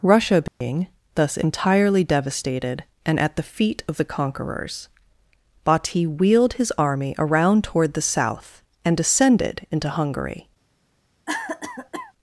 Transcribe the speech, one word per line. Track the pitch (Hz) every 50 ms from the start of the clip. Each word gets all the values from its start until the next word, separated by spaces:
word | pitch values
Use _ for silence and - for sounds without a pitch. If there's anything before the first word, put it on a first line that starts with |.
| -
Russia | 185 202 226 220 - 202 170
being | 151 - _ _ 123 120 131 160 185 - _ _ _ _ _
thus | - 151 143 -
entirely | - - 160 - - - 190 190 202 202 202 196 190 180
devastated | - 151 143 139 139 - - - 139 131 127 127 123 123 127 - _ _ _ _
and | - 160 -
at | 147 156 _
the | - -
feet | - - - 214 214 - - -
of | - 151
the | - 147
conquerors, | - - - 143 139 131 - - - - - - - - - - _ _ _ _ _ _ _ _ _ _ _ _ _ _ _ _
Bati | - 160 160 - - - 175 170
wheeled | 160 151 147 185 196 220 233 247 247 -
his | - 240 - -
army | - 151 143 139 139 139 135 - -
around | 156 147 156 156 165 185 208 214 202
toward | - - 165 165 151 -
the | 156
south | 147 - - 151 127 110 107 - - - - - _ _ _ _ _
and | 170 170
descended | 165 160 - - - 262 269 247 196 - - - - - _
into | - 151 160 147
Hungary. | 143 165 151 143 135 - 67 65 - - - _ _ _ _ _ _ _ _ _ _ _ _ _ _ _ _ - 302 - - - - - - 988 960 - - _ - 1017 960 831 _ _